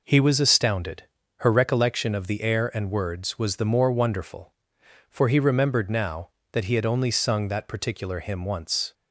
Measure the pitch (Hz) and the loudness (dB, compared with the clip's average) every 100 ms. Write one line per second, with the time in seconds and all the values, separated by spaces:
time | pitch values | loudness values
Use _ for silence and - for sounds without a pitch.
0 | - 143 139 139 143 - 117 95 85 82 | 4 4 4 2 2 4 2 0 -4 -10
1 | - _ _ _ 120 110 - 123 120 - | -16 _ _ _ 4 4 4 2 2 0
2 | 117 104 92 107 110 113 120 110 101 104 | -2 -4 -4 -4 0 0 -2 -4 -2 -2
3 | 90 87 92 - 107 - 107 120 127 120 | -2 -6 -10 -4 -4 -2 0 2 2 2
4 | 120 98 82 - - _ _ _ _ - | 0 -2 -8 -16 -18 _ _ _ _ -20
5 | _ - 127 143 139 127 139 123 95 113 | _ 0 2 4 4 2 2 0 0 -2
6 | 98 80 85 _ _ 117 98 117 110 123 | -2 -6 -12 _ _ -4 0 0 2 0
7 | 127 - - 107 104 101 - 104 - 107 | 0 -2 0 0 0 -4 -6 -6 -6 -6
8 | 95 90 - 92 92 92 80 - - _ | -6 -6 -6 -6 -4 -6 -4 -6 -6 _
9 | _ | _